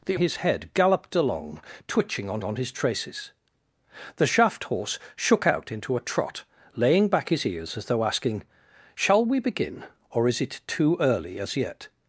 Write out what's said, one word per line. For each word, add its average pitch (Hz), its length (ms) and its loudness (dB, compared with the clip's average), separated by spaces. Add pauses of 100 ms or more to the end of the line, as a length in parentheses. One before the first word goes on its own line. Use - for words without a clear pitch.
The 190 120 -2
his 170 220 0
head, - 360 -2
galloped 185 420 2
along, 78 440 0 (280)
twitching - 420 -2
on 104 140 -4
on 104 120 -4
his 123 160 -4
traces. - 600 -4 (840)
The 156 100 4
shaft - 380 4
horse 104 340 -4 (160)
shook - 320 2
out - 240 0
into 110 240 -4
a 120 60 -2
trot, - 420 -4 (320)
laying 160 320 4
back 190 220 0
his 160 160 0
ears 85 320 -4
as 107 80 -8
though 117 180 0
asking," 107 400 -2 (500)
Shall 214 320 4
we 262 140 0
begin, - 460 -4 (260)
or 117 160 2
is 120 140 0
it - 260 -6
too 156 320 2
early 95 400 0
as 98 160 -6
yet 113 320 -4 (220)